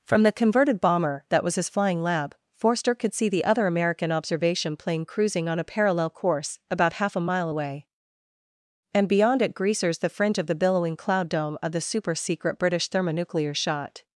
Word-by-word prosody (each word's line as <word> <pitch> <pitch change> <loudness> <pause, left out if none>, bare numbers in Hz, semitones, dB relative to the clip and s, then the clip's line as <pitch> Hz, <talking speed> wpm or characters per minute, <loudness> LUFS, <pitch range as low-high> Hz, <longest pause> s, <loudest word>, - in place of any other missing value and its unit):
From 215 - +5
the 215 - +7
converted 235 +1 +3
bomber 160 -6 +1
that - - +3
was 175 0 -1
his 180 -3 -1
flying 195 -4 0
lab, 165 -4 -2 0.2
Forster 240 +2 +2
could 235 -4 -3
see 220 -2 +1
the 185 -5 0
other 215 +2 +3
American 170 -1 0
observation 165 0 -1
plane 160 +1 -4
cruising 195 -3 -1
on 165 0 -1
a - - -2
parallel 180 -3 +1
course, 160 -5 -2
about 175 -2 +2
half 200 -1 -2
a 190 - -1
mile 180 -1 -1
away, 145 -2 -5 1.1
and 200 -1 +3
beyond 215 +6 +4
it 215 - +1
greasers 190 -4 0
the 180 - -1
fringe 205 +4 0
of 185 - -1
the 170 - -1
billowing 175 -2 +1
cloud 190 0 -1
dome 150 -2 -3
of 165 - -3
the 170 - -2
super 180 0 -2
secret 160 +1 -3
British 175 -2 +1
thermonuclear 170 -4 -2
shot. 145 -2 -3
175 Hz, 190 wpm, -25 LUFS, 165-200 Hz, 1.1 s, the